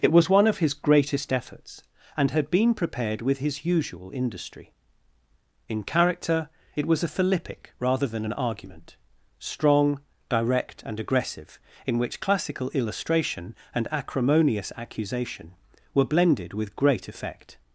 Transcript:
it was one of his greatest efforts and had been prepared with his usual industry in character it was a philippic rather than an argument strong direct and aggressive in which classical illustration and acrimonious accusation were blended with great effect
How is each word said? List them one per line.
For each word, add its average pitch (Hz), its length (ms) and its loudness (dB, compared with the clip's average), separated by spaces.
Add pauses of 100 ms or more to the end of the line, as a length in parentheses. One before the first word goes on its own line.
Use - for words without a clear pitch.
it 175 100 4
was 165 180 6
one 196 180 6
of 208 100 0
his 151 160 0
greatest 143 580 2
efforts - 520 -6 (340)
and 139 140 0
had 147 180 -2
been 226 240 2
prepared 117 480 -4
with 135 160 0
his 139 280 -6
usual 139 440 -2
industry 107 640 -6 (960)
in 107 140 -2
character 170 680 0 (280)
it 151 100 0
was 165 160 2
a 160 60 -2
philippic - 720 -2
rather 127 260 2
than 110 180 -4
an 110 120 -4
argument 104 640 -6 (440)
strong 147 600 2 (280)
direct 120 540 0
and 110 180 -6
aggressive 113 580 -2 (280)
in 120 120 0
which 123 220 -2
classical - 500 -2
illustration 117 840 -2 (200)
and 117 160 -2
acrimonious 143 840 2
accusation 117 800 -6 (400)
were 135 100 4
blended 127 480 2
with 104 240 -4
great 135 320 2
effect - 480 -12 (180)